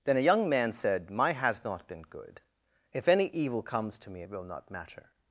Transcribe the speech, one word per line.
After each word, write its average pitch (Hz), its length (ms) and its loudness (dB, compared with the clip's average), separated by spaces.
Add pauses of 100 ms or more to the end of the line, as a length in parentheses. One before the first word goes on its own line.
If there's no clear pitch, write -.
Then 135 140 2
a 131 100 4
young 202 220 4
man 120 240 2
said, 95 380 0
"My 131 200 2
has 131 320 0
not 98 240 -6
been 82 140 -12
good. - 400 -16 (500)
If 127 160 0
any 190 200 6
evil 135 360 -2
comes 110 380 -4
to - 100 -16
me, 92 140 -12
it 87 80 -12
will 98 140 -10
not 90 260 -12
matter." - 420 -14 (200)